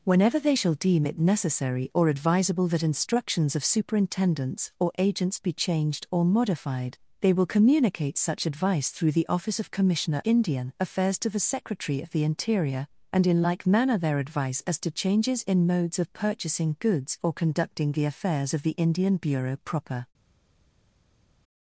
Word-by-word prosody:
Whenever 200 +8 +4
they 295 -2 +2
shall 185 - +2
deem 170 -1 +2
it 145 +2 -5
necessary 145 -9 +1
or 170 -2 +4
advisable 175 +5 +2
that 165 -1 0
instructions 160 - 0
of 150 -4 -3
superintendents 190 - 0
or 175 -1 0
agents 190 +1 0
be 180 - -2
changed 155 -2 -2
or 175 -1 +1
modified, 155 - 0 0.2
they 190 -2 +4
will 185 +1 +3
communicate 210 - +3
such 160 0 0
advice 160 -1 0
through 160 -3 0
the 165 +2 +1
office 185 +5 -2
of 220 - -6
Commissioner 175 -6 +1
Indian 155 - +1
Affairs 190 +1 -1
to 225 - -1
the 210 0 -3
Secretary 180 - -2
of 165 0 -15
the 155 -2 0
Interior, 155 -4 -1 0.2
and 185 -1 +3
in 175 -1 +4
like 175 +2 -1
manner 230 +6 +4
their 155 -6 0
advice 140 -2 -3
as 175 -4 -1
to 170 - -4
changes 220 +8 0
in 185 -3 +2
modes 175 0 0
of 175 -3 -2
purchasing 165 -7 -2
goods 170 - -1
or 170 - 0
conducting 155 -2 -2
the 150 -1 0
affairs 145 -1 -2
of 155 -3 -3
the 160 -1 -1
Indian 180 +4 +2
Bureau 135 -6 -2
proper. 130 -6 -6
170 Hz, 165 wpm, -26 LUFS, 150-190 Hz, 0.2 s, Whenever